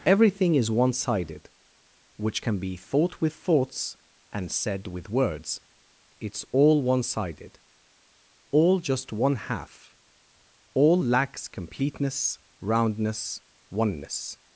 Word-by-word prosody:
Everything 195 Hz, -4 st, +5 dB
is 115 Hz, -5 st, +3 dB
one 125 Hz, +3 st, +3 dB
sided 100 Hz, -11 st, -2 dB, 0.7 s
which 110 Hz, +1 st, -2 dB
can 110 Hz, -5 st, -2 dB
be 95 Hz, 0 st, -5 dB
thought 150 Hz, -, 0 dB
with 160 Hz, -1 st, +1 dB
thoughts 150 Hz, -6 st, 0 dB, 0.3 s
and 95 Hz, -4 st, -6 dB
said 95 Hz, -2 st, -2 dB
with 90 Hz, 0 st, -9 dB
words, 110 Hz, -, -1 dB, 0.6 s
it's -, -, -6 dB
all 150 Hz, +3 st, +6 dB
one 130 Hz, -1 st, +2 dB
sided, 90 Hz, -10 st, -5 dB, 0.9 s
all 170 Hz, +6 st, +6 dB
just 135 Hz, -6 st, -2 dB
one 135 Hz, +6 st, +2 dB
half, 110 Hz, -, -8 dB, 0.8 s
all 155 Hz, +6 st, +6 dB
lacks 135 Hz, -3 st, +1 dB
completeness, 135 Hz, -, -2 dB, 0.2 s
roundness, 110 Hz, 0 st, -1 dB, 0.3 s
oneness. 100 Hz, -7 st, -3 dB
125 Hz, 110 wpm, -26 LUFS, 105-145 Hz, 0.9 s, all